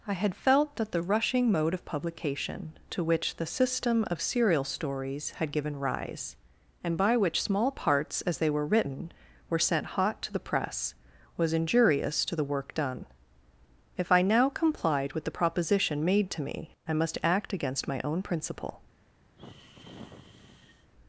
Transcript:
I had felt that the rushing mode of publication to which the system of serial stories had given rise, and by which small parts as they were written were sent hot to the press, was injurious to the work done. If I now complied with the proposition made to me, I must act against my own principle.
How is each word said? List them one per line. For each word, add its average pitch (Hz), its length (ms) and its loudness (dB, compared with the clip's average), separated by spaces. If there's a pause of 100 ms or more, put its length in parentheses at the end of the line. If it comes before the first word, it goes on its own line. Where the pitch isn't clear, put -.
I 202 60 -2
had 190 220 0
felt 285 420 2
that 214 160 -2
the 170 80 2
rushing 220 500 2
mode 165 240 2
of - 100 -10
publication 156 920 -4 (120)
to - 140 -2
which 160 320 0
the 165 100 -4
system 233 640 0
of 160 140 -4
serial 202 420 2
stories 139 680 -4
had 151 200 -4
given 147 280 -2
rise, - 560 -4 (480)
and 170 140 0
by 208 180 4
which 208 260 2
small 208 280 2
parts - 520 0
as - 180 -2
they 156 100 4
were 147 160 0
written 160 460 0 (360)
were 165 120 0
sent - 280 0
hot - 360 -2
to - 100 -10
the 196 60 -2
press, - 560 -4 (420)
was 165 160 2
injurious 165 720 2
to - 100 -4
the 147 80 0
work 139 300 -4
done. 131 320 -2 (880)
If - 160 0
I 180 120 6
now 226 260 4
complied 160 640 0
with - 120 -4
the 160 60 -2
proposition 165 760 0
made 196 260 2
to - 100 -4
me, - 300 -6 (160)
I 160 60 -2
must 156 280 0
act 180 320 0
against 135 340 -2
my 139 140 -2
own 165 220 -2
principle. - 580 -4 (2250)